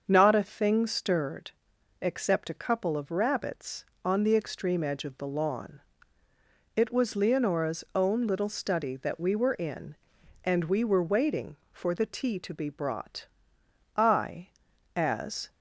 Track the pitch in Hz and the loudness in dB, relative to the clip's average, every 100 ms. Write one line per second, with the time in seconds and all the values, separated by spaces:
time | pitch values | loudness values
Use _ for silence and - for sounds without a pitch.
0 | - 190 202 214 196 - 208 220 226 - | 6 8 8 6 0 0 2 2 0 -4
1 | - 175 139 165 - _ _ _ _ _ | 0 0 0 -6 -14 _ _ _ _ _
2 | 180 - - 190 - 160 - 226 175 147 | -6 -4 0 0 -2 -8 -2 -2 0 -2
3 | 143 170 240 269 - - - - - _ | -2 -2 0 0 -4 -8 -12 -14 -16 _
4 | 185 190 208 220 - - 185 175 151 143 | -2 2 4 2 0 -4 -2 0 0 -4
5 | 143 127 139 143 156 127 - 143 _ _ | -6 -8 -6 -2 -2 -4 -10 -16 _ _
6 | _ _ _ _ _ _ _ - 226 240 | _ _ _ _ _ _ _ -2 0 2
7 | 247 202 208 262 233 170 160 165 - 190 | 0 2 2 2 2 2 0 -4 -4 0
8 | 190 226 233 190 208 - - 175 143 131 | 2 2 0 0 -2 -4 -2 -2 -2 -4
9 | 143 - 175 208 254 - 165 123 110 - | -6 -2 -2 0 0 -2 -6 -6 -12 -16
10 | _ _ - - - 175 165 202 233 190 | _ _ -20 -8 0 0 2 0 2 2
11 | 165 208 294 170 117 147 _ - 175 175 | 2 0 0 -2 -6 -14 _ -6 -4 -2
12 | 220 - 254 190 - 165 147 - 143 110 | -4 -2 -4 -4 -8 -6 -8 -4 -4 -4
13 | - - - _ _ _ _ _ _ - | -8 -16 -18 _ _ _ _ _ _ 2
14 | 226 175 107 - 180 _ _ _ _ - | 4 4 0 -10 -16 _ _ _ _ -2
15 | 156 110 - - - _ | 0 0 -4 -8 -12 _